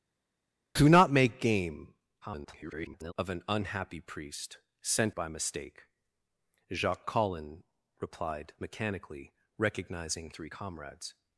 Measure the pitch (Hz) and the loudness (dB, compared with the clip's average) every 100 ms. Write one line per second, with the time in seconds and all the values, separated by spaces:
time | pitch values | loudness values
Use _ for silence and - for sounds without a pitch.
0 | _ _ _ _ _ _ _ - 143 175 | _ _ _ _ _ _ _ 6 10 10
1 | 170 139 127 - 117 104 87 76 76 _ | 10 8 4 4 2 2 0 -6 -16 _
2 | _ _ - 73 71 - 78 78 82 - | _ _ -12 -10 -12 -14 -12 -10 -12 -12
3 | 82 - 92 90 - 107 98 101 92 82 | -10 -6 -4 -6 -2 -4 -2 -6 -6 -10
4 | - - 73 - - - _ _ - - | -12 -12 -12 -12 -14 -16 _ _ -4 0
5 | 110 - 82 78 - 73 69 - - _ | 0 0 -8 -6 -6 -6 -12 -18 -20 _
6 | _ _ _ _ _ _ _ 87 98 92 | _ _ _ _ _ _ _ -2 -2 -2
7 | - 117 104 85 76 76 _ _ _ _ | -2 0 0 -2 -10 -14 _ _ _ _
8 | - - 82 76 76 _ 95 - 107 92 | -12 -6 -6 -6 -10 _ -12 -6 -4 -4
9 | - 71 67 _ _ - 107 - 90 87 | -10 -16 -16 _ _ -2 -2 -2 -8 -8
10 | 82 85 80 - 78 - 101 82 71 - | -6 -8 -10 -12 -14 -10 -12 -10 -14 -14
11 | - - _ | -16 -18 _